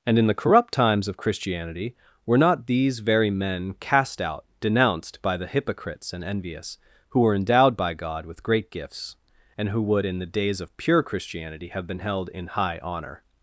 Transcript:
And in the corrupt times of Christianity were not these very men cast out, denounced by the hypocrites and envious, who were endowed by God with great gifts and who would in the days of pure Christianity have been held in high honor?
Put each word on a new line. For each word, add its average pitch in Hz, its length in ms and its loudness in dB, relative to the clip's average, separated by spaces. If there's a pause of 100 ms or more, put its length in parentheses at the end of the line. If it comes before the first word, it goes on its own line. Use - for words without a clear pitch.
And 113 120 4
in 113 100 6
the 104 80 4
corrupt 220 380 4
times 107 340 2
of 95 100 -6
Christianity 90 760 -4 (300)
were 117 120 4
not 151 300 4
these 127 340 0
very 110 300 4
men 95 500 -2
cast - 420 0
out, 80 220 -6 (160)
denounced 107 640 0
by 92 140 -2
the 87 100 -6
hypocrites - 680 -6
and 90 120 -10
envious, 90 540 -8 (320)
who 127 100 2
were 110 140 6
endowed 120 420 4
by 87 180 -2
God 80 300 -8
with 80 180 -14
great 110 280 0
gifts - 460 -12 (420)
and 107 120 -2
who 110 120 0
would 101 240 2
in 90 140 -2
the 90 80 -6
days 101 340 -2
of - 160 -12
pure 165 260 2
Christianity 85 680 -8
have 92 180 -8
been 85 120 -6
held 95 300 -4
in 87 180 -10
high 87 340 -4
honor? 80 420 -10 (200)